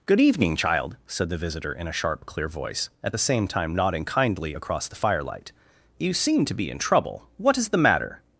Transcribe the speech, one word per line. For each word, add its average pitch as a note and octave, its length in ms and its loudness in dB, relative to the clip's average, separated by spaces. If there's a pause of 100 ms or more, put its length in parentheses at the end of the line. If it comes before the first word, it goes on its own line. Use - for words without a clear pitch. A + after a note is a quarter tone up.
'Good G3+ 120 6
evening, E3+ 360 4
child,' D#2+ 500 0
said - 240 -4
the F2 80 -2
visitor D#2 340 -4
in E2+ 160 -8
a D#2+ 60 -8
sharp D#2 320 -2
clear D#2 240 -4
voice, C#2 400 -6 (140)
at G#2 100 -4
the A2+ 80 -6
same A2+ 300 0
time E2 260 -2
nodding F2+ 300 0
kindly F2+ 500 0
across - 360 -6
the - 140 -8
firelight. D#2+ 500 -2 (460)
'You F3+ 140 -2
seem D4 320 2
to - 100 -2
be E2+ 160 -2
in C2 80 -8
trouble. - 500 0 (100)
What C4 180 2
is A#3 140 -2
the G3 80 2
matter?' E2+ 440 4 (180)